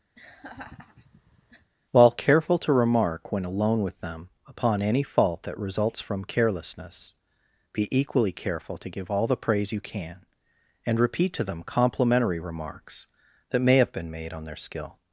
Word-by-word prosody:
While 120 -2 +9
careful 160 +7 +3
to 150 - +1
remark 115 -10 +1
when 95 -3 -2
alone 105 +4 0
with 95 -3 -5
them 80 +2 -10 0.2
upon 105 -4 -1
any 115 +7 +1
fault 85 -10 +1
that - - -8
results 105 +2 -1
from 100 -2 -6
carelessness, 110 -6 0 0.6
be 105 -1 -2
equally 130 -5 +1
careful - - -6
to - - -11
give 95 0 -9
all 100 +3 +1
the 130 - 0
praise 105 -2 0
you 105 - -3
can, 90 -4 -10 0.6
and 115 -1 0
repeat 175 +10 +1
to - - +1
them 90 -4 -7
complimentary 120 -5 +1
remarks 80 -3 -6 0.5
that 125 - +2
may 130 +1 +6
have 125 - +5
been 85 -1 -8
made 80 0 -9
on 80 0 -10
their 75 -2 -11
skill. - - -2
105 Hz, 155 wpm, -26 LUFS, 90-120 Hz, 0.6 s, While